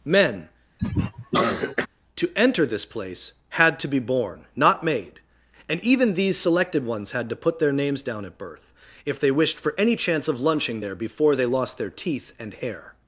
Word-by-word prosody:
Men, - - +3 1.7
to 345 - +1
enter 245 - +4
this 110 -5 -1
place, 90 -2 -5 0.2
had 165 0 +5
to 165 - +2
be 140 -2 0
born, 130 0 -3
not - - +4
made, - - -3 0.5
and 160 +3 -1
even 250 -3 +4
these 190 0 +3
selected 175 -5 +3
ones 105 -4 -5
had 120 -2 -4
to - - -6
put 165 0 -2
their 150 -2 +3
names 140 0 -1
down 110 -6 -7
at 90 - -17
birth, - - -16 0.3
if 145 - -3
they 140 - +2
wished 155 +3 +3
for 150 - -3
any 230 +4 +3
chance 160 -7 +1
of 135 -6 -2
lunching 145 -7 +1
there 100 -2 -7
before 145 +9 +1
they 130 -2 +1
lost 125 +1 -1
their - - -6
teeth - - -5
and - - -11
hair. - - -9
145 Hz, 185 wpm, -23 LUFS, 125-170 Hz, 1.7 s, had